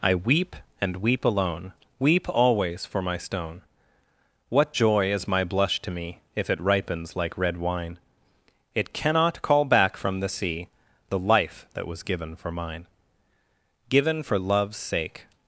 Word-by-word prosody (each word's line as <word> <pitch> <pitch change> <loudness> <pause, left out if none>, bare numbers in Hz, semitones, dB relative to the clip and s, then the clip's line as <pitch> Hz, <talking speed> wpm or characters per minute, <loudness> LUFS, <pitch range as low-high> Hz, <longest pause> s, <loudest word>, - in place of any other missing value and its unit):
I 95 0 +5
weep 145 - +2 0.2
and 90 -2 -2
weep 115 +7 +1
alone. 95 -3 0 0.3
Weep 155 +7 +4
always 105 -8 +2
for 95 - -3
my 90 -1 -2
stone. 90 -1 -7 0.9
What 145 +4 +3
joy 105 -7 +3
is 100 -2 -2
my 95 -1 +2
blush 100 +2 +1
to 95 - -7
me 85 0 -8
If - - -3
it - - 0
ripens 90 -3 0
like 85 -2 -3
red 90 -1 0
wine? 85 -1 -4 0.8
It - - -1
cannot 160 +2 +2
call 145 0 +4
back 95 -8 +5
from 95 0 -3
the 95 - -1
sea 90 -3 -4 0.4
The 95 - -1
life 105 +4 +2
that - - -6
was 85 -1 -9
given 80 -4 -5
for 85 - -7
mine. 85 0 -8 1.0
Given 155 +3 +3
for 105 -7 0
Love's 100 +2 0
sake. - - -4
95 Hz, 160 wpm, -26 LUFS, 85-110 Hz, 1.0 s, I